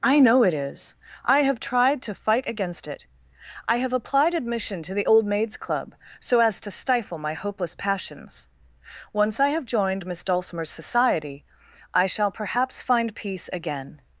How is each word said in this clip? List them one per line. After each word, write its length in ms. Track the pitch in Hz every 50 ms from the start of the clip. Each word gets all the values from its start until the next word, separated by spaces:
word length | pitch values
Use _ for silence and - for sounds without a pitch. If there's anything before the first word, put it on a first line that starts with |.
| -
"I 140 | 240 277 302
know 240 | 269 226 240 262 233
it 120 | 185 160
is. 400 | 147 139 139 147 151 - - - _ _ - - - -
I 180 | - 262 294 285
have 160 | 269 262 226
tried 420 | - - 247 247 247 262 294 254 -
to 120 | 226 190
fight 320 | - - 214 220 247 -
against 400 | - 226 208 196 180 170 - -
it. 180 | 151 143 - - _ _ _ _ _ _ _ - - - - -
I 100 | - 233
have 160 | 240 254 254 247
applied 400 | 254 247 - - 277 294 339 339
admission 480 | 330 247 233 240 233 - - 208 170 156
to 120 | 165 190
the 100 | 202 -
Old 220 | 220 220 226 214
Maids' 300 | 202 208 208 220 214 -
Club, 360 | - - - 160 135 135 - - _ - - - -
so 200 | - - 247 233
as 200 | 233 226 208 -
to 100 | - 208
stifle 480 | - - - - 254 240 208 - 175 156
my 160 | 151 151 156
hopeless 400 | - - 202 202 - 185 165 -
passions. 720 | - - 202 196 190 - - 147 - - - - - - _ _ _ - - _ _ _ - - - - - -
Once 260 | 208 208 220 208 -
I 100 | 277 285
have 140 | 294 330 269
joined 420 | - - 220 196 190 190 196 175
Miss 160 | 180 175 - -
Dulcimer's 480 | - 180 180 180 - - 165 160 -
Society, 720 | - - - - - 240 254 254 202 160 151 147 139 143 _ _ _ _ - - - - - _ -
I 140 | 180 190
shall 240 | 190 - - 208 202
perhaps 500 | - - 214 180 - 247 254 254 - -
find 320 | - - 247 233 233 226 214
peace 340 | - - 202 190 180 - - -
again." 480 | 175 156 156 147 139 135 139 151 147 _ _ _ _